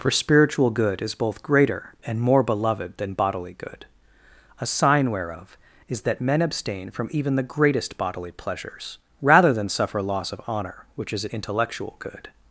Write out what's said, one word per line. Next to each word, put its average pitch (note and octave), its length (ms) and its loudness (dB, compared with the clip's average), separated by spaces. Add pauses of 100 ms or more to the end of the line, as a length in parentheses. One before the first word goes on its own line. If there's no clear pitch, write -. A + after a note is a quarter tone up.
For C3+ 80 2
spiritual D3 600 4
good G#2+ 320 0
is A2 100 -6
both A2 300 -4
greater C#3 500 2 (140)
and A2+ 120 -2
more B2+ 220 4
beloved G#2+ 560 -2
than G2 160 -6
bodily F#2 440 -2
good: - 300 -14 (760)
a B2 40 -4
sign C#3 460 2
whereof F2 460 -8 (320)
is A2+ 140 -6
that A#2 180 -2
men C#3 200 2
abstain G2+ 480 -4
from A#2 220 -6
even C#3 240 -2
the C3+ 80 0
greatest C#3 540 0
bodily F2+ 340 -4
pleasures, - 680 -10 (220)
rather D3+ 320 8
than G#2 160 0
suffer G#2 320 -2
loss F#2+ 300 -4
of F#2+ 160 -10
honor G#2 380 -6 (100)
which - 180 -6
is G#2 120 -4
an - 80 -6
intellectual G#2+ 680 -4
good. - 300 -12 (220)